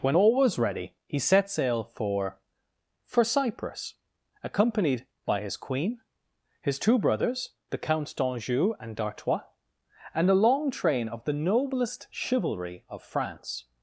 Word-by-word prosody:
When 135 +5 +3
all 210 +6 +8
was 255 -5 +4
ready 105 -6 -1
he 145 - -2
set 195 +7 +5
sail 120 - +1
for 100 -4 -3 0.7
for 235 -2 +3
Cyprus, 240 0 -1 0.5
accompanied 195 - +2 0.2
by 100 - +1
his 105 -1 -5
queen, 165 - -3 0.6
his 140 -3 -1
two 230 +4 +5
brothers, 250 +3 0 0.2
the - - -2
Counts 155 -1 -1
d'Anjou 130 - 0
and 110 0 -9
d'Artois, 105 -1 -2 0.7
and 170 +3 +3
a 195 - +7
long 260 +8 +4
train 135 - 0
of 115 +1 -9
the 150 - 0
noblest 240 - 0
chivalry 90 - -2
of - - -11
France. - - -5
155 Hz, 140 wpm, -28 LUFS, -, 0.7 s, all